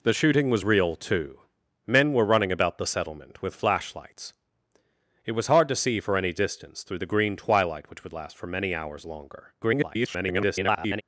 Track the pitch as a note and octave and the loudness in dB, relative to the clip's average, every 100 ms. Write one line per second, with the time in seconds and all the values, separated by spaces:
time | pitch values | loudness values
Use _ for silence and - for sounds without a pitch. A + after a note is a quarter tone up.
0 | A#2+ A2 D#3 C#3+ C#3 A2+ G2 G#2 F2 D#2+ | 0 2 2 4 2 0 4 4 2 -2
1 | - F#2+ C#2+ C2+ _ _ _ _ - B2+ | -2 -2 -2 -12 _ _ _ _ 2 4
2 | D3 C3 G#2 A2 G2 F2 F2 - F2+ - | 4 2 4 4 4 2 0 0 -4 -4
3 | D#2+ D2+ C2 - F#2 - G#2+ F2+ - - | -6 -10 -18 -10 -10 -2 0 0 -4 -16
4 | C#2+ - - _ _ _ _ _ _ _ | -18 -18 -20 _ _ _ _ _ _ _
5 | _ _ - A2+ A2 D#3 D3+ B2+ C3 A2 | _ _ -6 -4 4 4 4 0 0 -2
6 | - F#2+ F#2 E2+ G2+ - D2 - - F2+ | 0 0 0 0 -2 -4 -14 -18 -10 -8
7 | F#2 G#2+ G#2 G2 - G#2 F2+ D2+ - - | -2 0 0 -4 2 2 2 -4 -14 -18
8 | F#2 D#2+ D#2 - F2+ F2+ F#2+ E2+ D#2 D2 | -12 -12 -12 -12 -8 -4 -4 -4 -6 -12
9 | E2 D2+ C#2+ - - _ A2+ C3+ - A2 | -12 -14 -14 -20 -20 _ -2 0 0 -2
10 | B2 F2+ F#2+ F2+ G2 F#2 F#2+ G2+ G#2+ G#2 | -4 -2 -2 0 0 0 -2 0 -2 -4